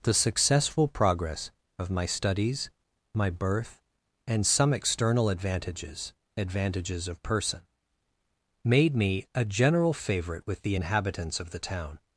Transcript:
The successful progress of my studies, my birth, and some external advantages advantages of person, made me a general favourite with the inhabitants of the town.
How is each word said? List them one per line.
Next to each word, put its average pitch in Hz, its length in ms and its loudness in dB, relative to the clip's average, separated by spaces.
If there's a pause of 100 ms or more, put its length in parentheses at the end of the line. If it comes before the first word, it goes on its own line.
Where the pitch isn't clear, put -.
The 110 120 4
successful - 720 2
progress 87 640 0 (260)
of 92 140 -4
my 90 160 0
studies, 104 640 -2 (420)
my 104 160 2
birth, 98 540 -4 (420)
and 110 220 0
some 143 260 4
external 117 560 2
advantages 92 840 -4 (220)
advantages 92 720 -2
of 87 140 -10
person, - 400 -2 (1040)
made 139 300 4
me 98 400 0
a 120 100 0
general 151 480 4
favourite 85 540 -4
with 98 160 -6
the 101 120 0
inhabitants 95 680 -2
of 85 100 -10
the 90 80 -10
town. 82 400 -8 (200)